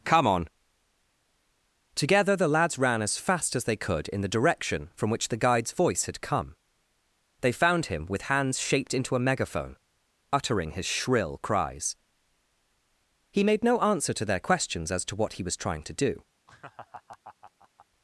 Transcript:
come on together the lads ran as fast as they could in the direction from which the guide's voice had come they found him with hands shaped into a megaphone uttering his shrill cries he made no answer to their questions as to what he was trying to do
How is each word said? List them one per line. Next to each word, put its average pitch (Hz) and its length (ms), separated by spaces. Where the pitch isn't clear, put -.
come 160 240
on 90 200
together 196 400
the 175 120
lads 156 300
ran 123 240
as 104 160
fast - 380
as 127 100
they 113 100
could 78 340
in 101 120
the 98 140
direction 110 600
from 110 140
which 113 200
the 120 80
guide's 120 340
voice 143 340
had - 160
come 80 340
they 127 100
found 170 360
him 80 200
with 95 160
hands 135 360
shaped - 340
into 131 220
a 123 40
megaphone 107 560
uttering 101 400
his 85 140
shrill 95 560
cries 80 540
he 202 120
made 214 200
no 233 160
answer 185 340
to - 120
their 95 140
questions 85 540
as 92 140
to - 100
what 104 180
he - 100
was 87 140
trying 80 260
to - 100
do 113 300